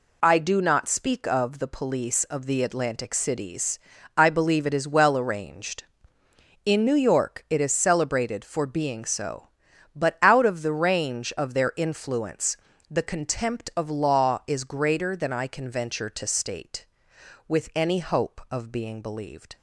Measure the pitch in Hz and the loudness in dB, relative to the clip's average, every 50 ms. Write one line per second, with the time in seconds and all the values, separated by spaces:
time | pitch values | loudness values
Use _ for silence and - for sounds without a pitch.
0 | _ _ _ _ - 165 170 165 156 175 196 196 185 170 147 143 - - - - | _ _ _ _ 4 6 6 6 4 4 2 4 4 4 4 4 2 0 -4 -2
1 | - 262 254 - - - 131 131 123 120 143 139 139 131 - - 143 131 131 131 | -2 -2 -4 -2 -2 0 0 0 0 -2 -4 -8 -8 -8 -6 -6 -4 -4 -4 -4
2 | 120 120 - - - _ 147 139 131 131 139 131 123 117 - 127 127 117 113 - | -4 -2 -2 -2 -4 _ -6 -8 -4 -2 0 0 0 -2 -2 -4 -4 -4 -4 -8
3 | 127 - - - - 151 127 117 104 90 87 - - - - - _ _ - - | -10 -6 -6 -4 -2 -2 -2 -4 -6 -10 -8 -6 -6 -6 -6 -8 _ _ -20 -20
4 | - - _ - 156 165 156 165 160 165 160 156 147 147 143 139 139 147 143 156 | -20 -4 _ 4 4 6 6 2 2 2 2 2 2 0 -2 -2 -2 2 4 6
5 | 151 151 139 131 123 127 107 104 95 71 69 92 - - - - _ _ _ _ | 6 6 6 2 0 -2 -4 -4 -6 -12 -14 -14 -12 -12 -12 -12 _ _ _ _
6 | _ _ _ _ _ _ _ _ _ _ _ _ _ 208 202 208 220 254 294 302 | _ _ _ _ _ _ _ _ _ _ _ _ _ 2 2 4 4 4 4 4
7 | 262 233 180 139 - - _ - _ _ 160 147 143 135 - - - 190 175 170 | 4 6 4 4 2 0 _ -20 _ _ 0 0 0 0 0 0 4 4 4 4
8 | 156 135 143 131 123 107 110 101 - - - 160 147 135 - 165 156 139 117 110 | 4 2 0 0 0 -2 -4 -8 -8 -6 -4 -4 -4 -2 -2 -2 -2 -2 -4 -6
9 | 113 - - - 104 85 57 - - _ _ _ _ _ _ _ - _ _ 147 | -6 -6 -6 -4 -4 -8 -8 -10 -14 _ _ _ _ _ _ _ -20 _ _ 0
10 | 165 165 - _ 180 190 226 254 254 214 180 165 151 156 151 151 165 180 190 175 | 0 0 2 _ 6 8 8 8 6 2 0 0 -2 -2 0 2 2 2 2 2
11 | 156 135 123 120 120 - - - 147 131 123 131 131 123 - - 165 160 151 - | 0 -2 -4 -6 -8 -8 -4 -4 -6 -2 0 0 0 0 0 -2 -2 -2 -4 -6
12 | - 139 131 117 110 95 - _ - - - _ _ _ _ _ _ _ 151 165 | -6 -4 -4 -4 -4 -6 -8 _ -4 -4 -4 _ _ _ _ _ _ _ -4 -4
13 | 160 - - 160 151 - - - 233 226 233 240 - - _ 175 160 151 151 147 | -4 -2 -6 -6 -4 -4 -4 -2 -2 -4 -4 -6 -10 -6 _ -4 -4 -2 -2 0
14 | 147 143 139 135 131 131 123 - _ - 147 131 131 131 143 139 151 151 156 160 | 2 4 4 4 4 4 2 -2 _ -4 -4 -4 -4 -8 -4 -2 0 0 0 0
15 | 180 185 190 175 170 135 131 120 131 135 - 143 135 123 117 127 120 117 - - | -2 -4 -4 -4 -4 -4 -4 -6 -6 -8 -8 -10 -10 -6 -4 -4 -4 -4 -6 -6
16 | 110 107 _ - 104 - - - - - 98 78 - _ - - - _ _ _ | -8 -8 _ -8 -6 -4 -4 -4 -4 -4 -8 -10 -12 _ -16 -16 -16 _ _ _
17 | _ _ _ - - - - - _ - 156 156 - - _ 160 160 170 180 185 | _ _ _ -20 -20 -20 -20 -20 _ -2 -2 -2 -2 -2 _ -2 0 0 0 -2
18 | 156 - 175 135 113 - _ - - _ 131 127 113 117 117 120 113 110 110 110 | -2 0 0 0 0 -2 _ -20 -12 _ -10 -8 -8 -6 -6 -6 -6 -6 -10 -10
19 | 107 113 107 110 104 78 67 78 - _ - _ | -10 -8 -8 -8 -10 -12 -14 -18 -18 _ -20 _